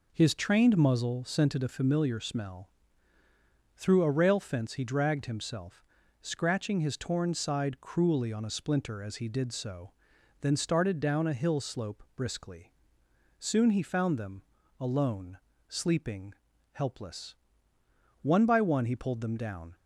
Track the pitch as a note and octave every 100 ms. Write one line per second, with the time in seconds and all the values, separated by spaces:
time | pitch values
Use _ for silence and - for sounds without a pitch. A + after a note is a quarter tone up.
0 | _ - D#3+ - - G#3 A#3+ G3 C#3 B2
1 | A#2+ B2 B2+ - D3 C#3 B2+ - C3 D3
2 | D3 A2+ - A#2 G2 F#2 G2 _ _ _
3 | _ _ _ _ _ _ _ _ - F#3
4 | D#3+ C#3+ F3 G3+ - B2+ A2+ - A#2+ C#3
5 | D3 D3 - A2 - G#2+ F2+ - _ _
6 | _ _ - - E3+ F#3 - G3 D3+ -
7 | - F3 F3 E3 - C#3+ C#3+ C3+ - -
8 | F3 D3 A#2 G#2+ A2 - - C#3+ - G#2+
9 | G#2 - A#2 B2 B2+ - A2 F2+ F2 _
10 | _ _ _ _ C#3+ C#3+ - E3 F#3+ E3
11 | D3 D3 D#3+ B2+ E3 D3 - C3 G#2+ G#2
12 | - - B2 - - E2+ F2 _ _ _
13 | _ _ _ _ - G#3+ A#3 G3+ - F#3
14 | F#3 C3+ G2 G2 _ _ _ _ B2+ C3+
15 | C#3 G2+ F2+ F#2+ _ _ _ - F3 E3+
16 | - G2+ F#2+ - _ _ _ - C3+ -
17 | F2+ - - _ _ _ _ _ _ _
18 | _ _ C3 F#3 A3+ A3+ G3+ C#3 A#2 B2
19 | C3+ A#2+ A2+ A2+ A2+ F#2 E2 F2